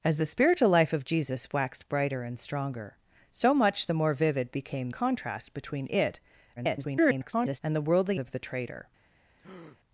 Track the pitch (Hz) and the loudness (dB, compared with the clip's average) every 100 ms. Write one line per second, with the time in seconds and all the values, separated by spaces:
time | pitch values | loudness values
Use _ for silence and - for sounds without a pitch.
0 | 170 151 156 - 294 349 220 170 160 156 | 0 2 0 4 4 6 6 6 4 0
1 | - 165 139 131 - 143 131 - - 143 | 0 -2 0 -2 -2 -2 -2 -6 -6 -2
2 | 143 135 120 120 - 143 139 120 101 _ | -2 -2 -6 -6 -4 -4 -4 -6 -10 _
3 | _ _ _ - 247 285 208 - - 160 | _ _ _ 2 4 6 4 2 -2 2
4 | 156 135 160 139 123 139 - 135 123 - | 2 2 2 2 -2 -6 -6 -6 -6 -4
5 | 247 254 120 104 - 147 - 143 135 202 | -2 -2 -4 -8 -8 -10 -8 -8 -2 0
6 | 147 - _ _ _ - 135 139 139 139 | 0 -4 _ _ _ -4 -4 -2 -4 2
7 | 320 131 - 226 147 139 160 156 151 175 | 2 2 -2 -2 -2 -4 -2 -2 2 2
8 | 190 185 123 127 - 127 120 - - _ | 2 -4 -4 -8 -6 -6 -6 -10 -16 _
9 | _ _ _ _ - 185 160 123 _ | _ _ _ _ -20 -18 -20 _ _